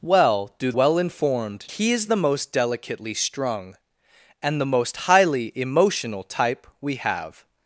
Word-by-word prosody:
Well 105 Hz, -, +3 dB
do 130 Hz, -1 st, -2 dB
well 140 Hz, +7 st, +3 dB
informed 130 Hz, -, -2 dB
he 225 Hz, +3 st, +1 dB
is 225 Hz, -3 st, 0 dB
the 225 Hz, 0 st, +2 dB
most 145 Hz, -6 st, 0 dB
delicately 115 Hz, -2 st, -3 dB
strung 105 Hz, -8 st, -3 dB, 0.6 s
and 145 Hz, +1 st, -1 dB
the 135 Hz, -, 0 dB
most 125 Hz, -3 st, 0 dB
highly 170 Hz, -, +4 dB
emotional 130 Hz, -, +1 dB
type 120 Hz, +5 st, -2 dB
we 140 Hz, -1 st, -4 dB
have. -, -, -5 dB
130 Hz, 140 wpm, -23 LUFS, 115-165 Hz, 0.6 s, highly